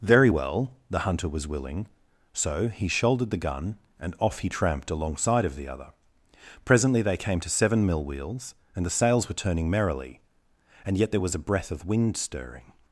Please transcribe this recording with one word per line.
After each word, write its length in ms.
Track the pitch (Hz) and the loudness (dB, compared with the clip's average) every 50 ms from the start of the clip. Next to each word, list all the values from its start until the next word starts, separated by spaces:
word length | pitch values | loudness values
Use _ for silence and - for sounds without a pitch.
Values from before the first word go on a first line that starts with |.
Very 280 | 113 101 117 127 135 | 6 8 8 8 10
well; 460 | 120 85 73 67 67 76 107 135 131 - _ _ _ | 8 6 4 0 -2 -2 -2 -2 -4 -6 _ _ _
the 100 | 90 85 | -4 -2
hunter 280 | - 101 90 85 - 80 | 0 0 0 0 -2 -4
was 200 | 73 78 69 76 | -4 -4 -6 -4
willing. 400 | 76 71 67 67 71 90 110 - _ _ _ _ _ _ _ _ | -6 -6 -6 -6 -6 -6 -8 -8 _ _ _ _ _ _ _ _
So 360 | _ - - 80 73 80 107 120 | _ -6 -4 -2 -2 0 -2 -2
he 180 | 104 - - | -2 -2 -2
shouldered 440 | 90 - - - 117 131 120 123 107 | -2 0 2 2 2 2 0 0 -2
the 60 | 104 | -2
gun 420 | 87 78 76 67 69 78 101 110 - _ _ _ _ | -2 -2 -4 -4 -4 -6 -6 -8 -10 _ _ _ _
and 160 | - 90 85 - | -10 -10 -4 0
off 200 | 110 107 - - | -2 -2 0 -2
he 80 | - 92 | -6 -6
tramped 420 | - - 101 87 76 69 - - | -2 0 0 0 0 -2 -4 -6
alongside 540 | 85 78 80 78 78 - - 117 117 120 104 | -4 -4 -2 -4 -4 -2 0 0 2 2 0
of 120 | 82 67 | -2 -4
the 120 | 73 69 67 | -6 -10 -10
other. 240 | 65 65 67 78 _ _ _ _ _ _ _ _ - _ - - - - - | -12 -12 -14 -18 _ _ _ _ _ _ _ _ -20 _ -20 -20 -20 -18 2
Presently 380 | - 131 117 117 131 127 113 | 4 4 6 6 4 2 2
they 140 | 104 101 92 | 2 2 0
came 240 | - - 107 95 85 | 0 0 0 -2 -2
to 100 | - - | -2 -4
seven 340 | - - 110 104 113 113 104 | 0 2 2 4 4 4 4
mill 200 | 95 85 78 73 | 4 2 0 -2
wheels, 500 | 69 69 69 69 80 117 127 - - - _ _ _ _ | -4 -6 -8 -8 -8 -10 -10 -12 -14 -18 _ _ _ _
and 100 | 92 87 | -4 -4
the 40 | 87 | -2
sails 380 | - - 120 120 123 120 - - | 0 2 2 4 4 2 2 -2
were 60 | 92 | -6
turning 340 | - - 98 85 82 80 82 | -4 -2 -2 0 0 0 0
merrily, 520 | 95 107 107 90 71 65 65 64 64 - _ _ _ _ _ _ _ _ _ _ _ - - | 0 2 0 0 -2 -4 -8 -12 -16 -20 _ _ _ _ _ _ _ _ _ _ _ -12 -6
and 100 | - 101 | -2 0
yet 140 | 95 110 107 | 0 2 2
there 100 | - 101 | 2 0
was 140 | 92 90 90 | 0 0 -2
a 40 | 85 | -4
breath 320 | 73 - 101 87 - - | -2 0 -2 -2 0 -4
of 120 | 87 71 82 | -8 -8 -4
wind 320 | 87 107 113 117 113 98 | -2 0 2 2 0 0
stirring. 560 | - - - - 67 64 62 60 62 - - _ _ _ _ | -4 -8 -8 -8 -10 -10 -12 -14 -18 -20 -20 _ _ _ _